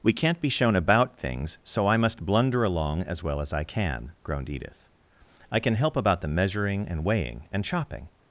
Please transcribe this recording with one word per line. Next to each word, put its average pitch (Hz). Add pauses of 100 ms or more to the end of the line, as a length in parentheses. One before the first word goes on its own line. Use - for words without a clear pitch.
We 113
can't 165
be 147
shown 117
about 104
things, 65
so 101
I 110
must 113
blunder 120
along 82
as 85
well 73
as 71
I 76
can," 73 (100)
groaned 71
Edith. - (640)
"I 113
can 117
help 143
about 98
the 80
measuring 98
and 80
weighing, 76
and 98
chopping. 82 (220)